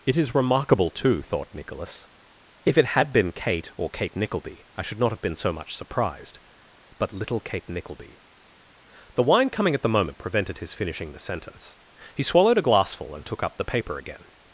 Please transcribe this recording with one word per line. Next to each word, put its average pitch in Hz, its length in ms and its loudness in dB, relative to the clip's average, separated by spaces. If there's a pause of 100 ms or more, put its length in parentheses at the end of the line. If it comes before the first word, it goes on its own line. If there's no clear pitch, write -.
'It 135 140 2
is 147 180 0
remarkable 127 540 4
too,' 101 320 2
thought 71 320 -4
Nicholas: - 540 -12 (580)
'if - 120 4
it 135 200 6
had 143 160 2
been 92 180 4
"Kate" - 460 -4
or 85 120 -2
"Kate - 260 -4
Nickleby," 92 500 -4 (100)
I 92 60 -8
should 104 180 -8
not 117 120 2
have 110 100 -10
been 85 140 -4
so 90 180 -2
much 78 220 -8
surprised: - 640 -6 (580)
but 110 160 -4
"little 107 260 -4
Kate - 300 -8
Nickleby!"' - 500 -12 (960)
The 123 100 2
wine 220 280 4
coming 185 240 0
at - 80 -4
the 117 60 2
moment 98 280 0
prevented 92 400 -4
his - 160 -10
finishing 82 380 -6
the 69 80 -14
sentence. - 580 -10 (380)
He 143 80 -2
swallowed 202 340 4
a 196 60 0
glassful 98 520 2
and 73 120 -12
took - 180 -6
up - 140 -6
the - 80 -4
paper 110 320 -4
again. 71 300 -16 (260)